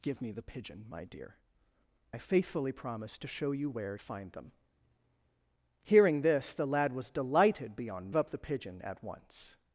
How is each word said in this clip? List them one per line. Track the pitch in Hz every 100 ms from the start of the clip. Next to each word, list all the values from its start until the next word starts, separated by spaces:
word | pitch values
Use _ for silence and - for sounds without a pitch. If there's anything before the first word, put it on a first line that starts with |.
Give | 147 131
me | 120
the | 104
pigeon, | - 131 107 90 110
my | 82
dear, | 92 73 60 - _ _ _ _ _ _ _
I | 120
faithfully | - 185 - 165 135
promise | 131 131 113 107 -
to | -
show | - 143
you | 139 147
where | 117 98 101
find | - 101 95
them." | 87 64 _ _ _ _ _ _ _ _ _ _ _ _ _
Hearing | - 208 196 147
this, | 156 143 -
the | - 143
lad | 143 143
was | 127 123
delighted | - 127 151 214 - 117
beyond | 107 117 92 95
up | 156 147
the | 147
pigeon | - 139 98 90
at | 98 92
once. | 107 - _ - - - _